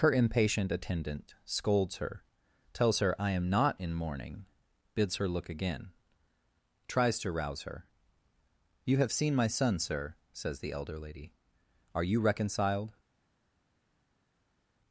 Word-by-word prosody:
Her 155 -1 +8
impatient 110 -5 +3
attendant 80 -4 -4
scolds 100 -3 +1
her, - - -7 0.5
tells 115 -3 +4
her 95 -2 +2
I 100 -1 +1
am 90 -1 0
not 135 +9 +4
in 85 -3 -4
mourning, 75 -7 -6 0.5
bids 105 -5 +1
her 100 - 0
look 90 -1 -4
again, 90 +4 -4 1.0
tries 120 -3 +3
to 105 - -3
rouse 75 -4 -4
her. - - -11 1.0
'You 135 +1 +4
have 140 -4 +3
seen 150 -1 +2
my 120 -4 +4
son, 110 -5 +2
sir,' 75 -1 -2 0.2
says - - -6
the - - -6
elder 75 +2 -7
lady. 75 0 -13 0.6
'Are 85 - +1
you 105 +6 +2
reconciled? 105 0 +1
100 Hz, 135 wpm, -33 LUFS, 85-110 Hz, 1.0 s, Her